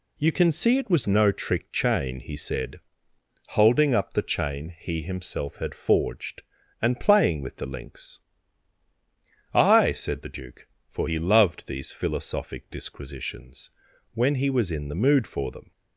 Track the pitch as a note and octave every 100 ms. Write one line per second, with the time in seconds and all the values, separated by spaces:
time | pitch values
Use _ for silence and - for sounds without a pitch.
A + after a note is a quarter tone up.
0 | _ _ D#3 D#3 E3+ - A#3 C4 C4+ E3
1 | - G2 G#2 G2 - F2+ _ - B2 G#2
2 | C2+ B1+ C#2+ D2 - C#2 B1+ - _ _
3 | _ _ _ _ - - A2 B2 D3+ A2+
4 | - - - - D2+ C#2+ D#2+ - - E2
5 | D#2 F2+ - D#2+ C#2+ - D#2+ - - F#2+
6 | C2 - - - _ _ _ _ A#2 B2
7 | - G#3 B2 D2+ C2+ - C2+ C2 A1+ -
8 | - - _ _ _ _ _ _ _ _
9 | _ _ _ _ _ - E3+ A3 A#2 C#2+
10 | - C#2 C#2 C#2 B1+ - - _ _ -
11 | D#2 D#2+ E2+ A2 G2 - - C2+ C2+ -
12 | E2+ D2 - D2+ - B1+ _ C#2+ - -
13 | C#2 C2+ - A#1+ B1+ - - _ _ _
14 | _ A2 C3 C#3+ C#3 C3 F#2 D#2 D2 D#2+
15 | B2+ D3 A2 C#2+ C2 A1+ - _ _